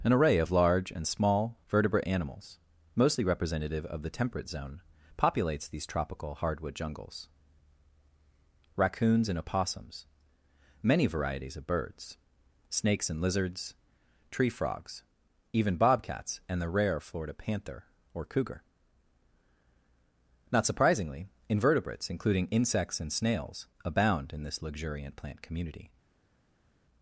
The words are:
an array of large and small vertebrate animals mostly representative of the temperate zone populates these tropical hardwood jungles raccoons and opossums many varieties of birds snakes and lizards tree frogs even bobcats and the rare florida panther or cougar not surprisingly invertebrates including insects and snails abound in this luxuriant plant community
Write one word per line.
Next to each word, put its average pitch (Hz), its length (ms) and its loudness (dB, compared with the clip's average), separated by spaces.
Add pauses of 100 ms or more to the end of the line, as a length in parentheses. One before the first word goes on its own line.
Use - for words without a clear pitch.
an 127 100 4
array 127 260 6
of 80 100 2
large 90 400 4
and 82 180 -6
small 104 520 2 (100)
vertebrate 107 380 2
animals 92 500 -4 (380)
mostly 131 280 4
representative 78 640 0
of 80 160 -6
the 78 80 -4
temperate 120 400 -4
zone 73 320 -8 (360)
populates 87 520 0
these 76 160 -8
tropical 76 500 -4
hardwood 76 380 -4
jungles 73 540 -10 (1500)
raccoons 113 500 4
and 92 100 -2
opossums - 680 -4 (760)
many 139 240 4
varieties 69 520 -4
of 69 100 -12
birds - 480 -4 (540)
snakes - 400 0
and 78 100 -4
lizards 92 560 -2 (560)
tree 127 180 0
frogs - 540 -6 (480)
even 104 240 2
bobcats - 720 0
and 90 140 -2
the 85 80 -2
rare 92 320 2
florida 78 320 -8
panther 73 500 -8 (300)
or 82 100 -6
cougar - 400 -4 (1900)
not 113 160 2
surprisingly 98 640 2 (220)
invertebrates 110 600 2
including 92 420 0
insects 110 500 0
and 76 100 -6
snails 110 560 -4 (160)
abound 87 480 0
in 76 120 -8
this 73 180 -8
luxuriant 76 560 -8
plant 67 240 -12
community 82 500 -8 (1120)